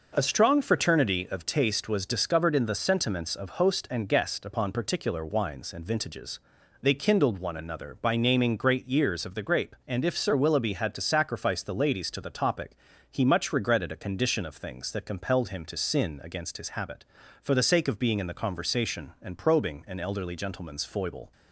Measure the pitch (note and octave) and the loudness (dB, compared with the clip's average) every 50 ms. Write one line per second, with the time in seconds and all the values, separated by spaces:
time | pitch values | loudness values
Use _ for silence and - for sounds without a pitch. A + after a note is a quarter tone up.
0 | _ _ - - C3+ - - - G#3+ B3 C#4+ D4 C4 - F3+ - - F3 E3 D#3 | _ _ 0 0 0 2 4 6 6 6 6 4 4 4 2 4 4 4 6 6
1 | C3 G2+ F#2+ F2+ F#2 - G2 F2+ - - - D3+ C3 A2 G2+ - - - G#2+ G2 | 6 4 2 0 0 -4 -6 -6 -6 -2 0 2 2 2 0 -2 -2 0 0 0
2 | F#2+ - A#2 - - - E3+ E3 E3 E3+ D3 C#3 A#2+ G#2+ G2+ - - - F#3+ F#3 | 0 -2 -2 -2 0 2 2 4 4 4 4 2 2 2 -2 -2 2 0 2 2
3 | - - G2 F2 E2 - - - G2 F#2 - - F3 G3 F#3 - - - C3 A#2+ | 2 -2 -2 -2 -4 -6 -6 -8 -8 -10 0 2 2 2 2 0 -6 -4 -4 -2
4 | G#2 G2+ D3 B2+ E2+ - - - - G2 - A#2 G#2 G2 F#2 A#2+ G#2+ - - - | 0 2 2 2 2 0 -6 -8 -10 -4 -2 0 0 0 0 -2 -2 -2 -4 -2
5 | - A#2 F2 D#2+ D#2+ D#2+ F#2+ A2 G2+ D#2+ C#2+ C2 C2 - - F2 E2 F#2 A2+ A2 | -2 -2 -2 -2 -4 -2 0 0 0 0 -4 -8 -12 -10 -10 -10 -4 -2 -2 -2
6 | - E2+ - C2 A#1+ - - - _ _ _ _ _ _ _ _ - C3+ C#3+ C#3 | -2 -6 -10 -12 -12 -12 -14 -14 _ _ _ _ _ _ _ _ 2 2 2 2
7 | - G#3 G#3+ G3 D3+ B2 G2+ F2+ F2+ F2 E2 D#2+ D#2+ E2 E2 D2 C#2 D2 B1+ - | 2 4 6 6 6 4 2 0 -4 -6 -6 -6 -6 -8 -8 -8 -8 -12 -10 -2
8 | - A#2 A#2 A#2 A#2 B2 B2+ B2+ B2 A#2+ A2+ G#2 - C3 B2+ B2+ - B2+ B2+ D3+ | 0 0 2 2 4 4 4 4 4 2 2 2 2 2 2 2 -2 0 2 2
9 | D3+ G#2 F2 D#2+ - F#2 F#2 G#2+ G#2 - F3 C#3+ G#2 - - _ _ - B2+ A#2+ | 2 2 0 -2 -6 -6 -6 -6 -2 0 0 0 0 -4 -10 _ _ -4 -2 0
10 | C#3 E3+ - - - G#3 E3 C3 C3+ D#3 D#3 C#3 A2+ A2 F#2+ - A2 G#2 - - | 0 0 -2 -2 0 2 2 4 4 4 4 2 2 0 -2 -2 -4 -4 -4 -4
11 | - - D#3 D3+ D3+ - A#2+ - - A2 F#2 - - - F#2 G#2 C#3+ D3+ A#2+ F#2+ | -2 0 2 0 0 0 -4 -2 -2 -2 -2 -2 -4 -6 -2 0 0 0 0 -2
12 | E2+ - - F#2 - F2 - - C#3+ B2 - - - - _ _ _ _ - _ | -4 -6 -8 -8 -10 -10 -4 -2 0 0 0 -2 -8 -10 _ _ _ _ -20 _
13 | _ _ - - C3 B2+ E3 F#3+ - - - C3+ G2 A#2+ A#2 G#2+ F2+ E2 F2 - | _ _ 0 2 4 4 4 4 2 0 -2 -2 2 4 2 2 2 -2 -6 -6
14 | - G#2 G2 F#2 B2+ A#2 - A#2 F2+ D#2 D2 - - E2 B1+ B1+ A#1 - - G#2+ | -6 -6 -2 0 0 0 0 -2 -4 -6 -8 -10 -10 -10 -10 -8 -10 -6 -6 -6
15 | - - G2+ F2+ - - B2+ B2+ A#2+ - F#2+ F2+ D#2+ - - D#2+ - - - D3+ | -6 -4 -8 -6 0 2 2 2 2 -2 -6 -8 -8 -8 -6 -6 -4 0 0 0
16 | A2+ E2 D2+ C#2 D#2 E2 - F2 E2+ - - - - - - A2 G2 F2 - - | 0 0 -4 -8 -10 -8 -8 -8 -8 -8 -10 -10 -12 -8 -6 -6 -6 -6 -8 -16
17 | - _ _ - - - - _ _ - C#3 B2+ B2 - F3 E3+ - - A2+ - | -16 _ _ -20 -20 -20 -20 _ _ 2 2 2 4 4 4 4 4 0 -2 0
18 | B2+ A#2 A2 G#2 F#2 F2 E2 - - G2+ F#2 E2 E2 - - B2 A#2 - - F2+ | 0 2 2 2 0 -4 -4 -4 -4 -4 -2 -2 -4 -2 0 0 -2 -2 -4 -8
19 | D2+ C2+ - _ - F#2+ F2+ - - D#3+ D#3+ D#3 G#2 E2+ D2 C#2+ E2+ - F#2 F#2 | -10 -12 -16 _ -12 -12 -10 0 2 4 4 4 2 0 -6 -6 -10 -10 -6 -4
20 | E2+ F#2+ G2+ G2+ F#2 F2 F2+ E2 G2 G2 F#2 - F2 D#2 D2 D2 - - - G#2 | -4 -2 -2 -2 -4 -4 -6 -4 -6 -6 -6 -8 -10 -10 -8 -8 -10 -6 -4 -4
21 | F#2+ F2 D2 B1+ A#1 - _ _ _ _ | -4 -4 -6 -8 -14 -16 _ _ _ _